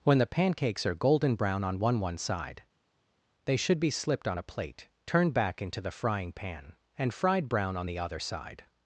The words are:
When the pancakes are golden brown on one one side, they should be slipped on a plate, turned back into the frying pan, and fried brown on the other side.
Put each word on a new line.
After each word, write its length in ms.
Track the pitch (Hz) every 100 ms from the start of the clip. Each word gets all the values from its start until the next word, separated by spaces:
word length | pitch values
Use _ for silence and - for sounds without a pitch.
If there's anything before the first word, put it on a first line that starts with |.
When 140 | - 139
the 80 |
pancakes 580 | 120 - 185 175 131 101 101
are 80 |
golden 400 | 85 131 151 147
brown 280 | 113 101 98
on 160 | 95 95
one 220 | 110 120
one 160 | 92 85
side, 460 | - 90 69 - _ _ _ _ _ _ _ _ -
they 100 | 135
should 240 | - 170
be 120 | 156
slipped 360 | - - 139 107
on 120 | 87
a 60 |
plate, 440 | - - 78 - - _ -
turned 280 | 170 175
back 280 | 123 101 -
into 200 | 95 107
the 100 | 92
frying 400 | - 117 101 90
pan, 400 | - 98 80 71 - _ -
and 160 | 131
fried 360 | - 185 190 131
brown 260 | 110 95 92
on 140 | 90
the 100 | 85
other 220 | 87 87
side. 440 | - 90 - - - _